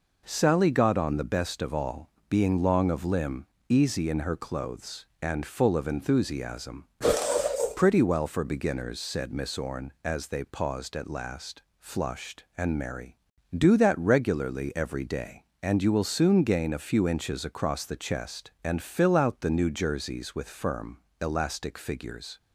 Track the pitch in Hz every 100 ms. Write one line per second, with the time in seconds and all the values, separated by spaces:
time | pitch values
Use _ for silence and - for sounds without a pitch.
0 | _ _ - - 156 165 185 131 113 95
1 | 78 73 65 90 87 - 73 76 67 76
2 | - _ _ 104 98 92 90 92 92 80
3 | 85 95 73 65 - _ _ 127 143 87
4 | 80 78 78 80 - 78 65 62 - -
5 | - _ 82 76 73 - 123 85 71 73
6 | - 135 101 71 60 60 67 60 - _
7 | - - - - - - - - 190 202
8 | 98 82 76 - 71 73 80 67 60 60
9 | - - 65 65 65 - 67 65 67 _
10 | 82 78 - 71 69 - 78 65 65 78
11 | - 71 62 64 - - _ _ - -
12 | 71 62 - - _ - 87 78 64 64
13 | 64 _ _ _ _ 87 165 226 220 117
14 | 87 135 113 78 65 65 69 - 76 69
15 | 65 73 57 - _ _ 107 101 101 107
16 | 98 - 175 196 123 90 80 76 - 113
17 | 90 82 - 67 76 - 80 73 - 73
18 | - 69 60 - - _ 82 85 - -
19 | 180 175 131 - 85 82 87 73 85 71
20 | 69 62 60 76 - - - 62 55 67
21 | _ _ 82 78 78 - 71 - - 69
22 | 58 58 - - _